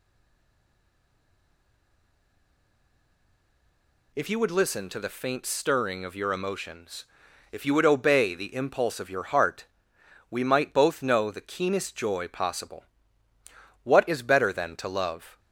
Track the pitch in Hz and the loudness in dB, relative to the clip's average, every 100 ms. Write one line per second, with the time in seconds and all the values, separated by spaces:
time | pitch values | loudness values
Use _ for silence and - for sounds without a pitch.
0 | _ _ _ _ _ _ _ _ _ _ | _ _ _ _ _ _ _ _ _ _
1 | _ _ _ _ _ _ _ _ _ _ | _ _ _ _ _ _ _ _ _ _
2 | _ _ _ _ _ _ _ _ _ _ | _ _ _ _ _ _ _ _ _ _
3 | _ _ _ _ _ _ _ _ _ _ | _ _ _ _ _ _ _ _ _ _
4 | _ - 147 220 220 175 185 107 95 113 | _ -10 -4 -2 0 2 0 -2 -8 -8
5 | 98 - 131 127 - - - 135 104 92 | -8 -6 -6 -6 -6 -4 0 0 0 -4
6 | 92 98 101 95 98 95 - 85 85 - | -8 -4 -2 -2 -4 -6 -10 -16 -16 -18
7 | - _ _ _ _ 107 139 147 160 143 | -18 _ _ _ _ -8 0 4 6 4
8 | 147 139 104 87 98 127 139 135 117 - | 4 4 2 -2 -8 -6 -6 -2 -2 -2
9 | 90 92 87 143 95 - - _ _ _ | -8 -8 0 2 2 0 -20 _ _ _
10 | _ - _ 117 127 135 151 135 156 160 | _ -20 _ -4 2 2 2 4 4 2
11 | 131 117 107 101 - - 180 190 - - | 0 0 0 -8 -16 -4 -2 -2 -6 -4
12 | 110 92 87 - 92 - 85 - _ _ | -2 -2 -4 -4 -4 -4 -14 -18 _ _
13 | _ _ _ _ - - - _ 117 156 | _ _ _ _ -20 -20 -20 _ 6 6
14 | 156 151 120 139 107 90 85 82 98 95 | 6 -6 2 4 4 -2 -8 -8 -6 -2
15 | 90 82 - _ _ | -4 -6 -16 _ _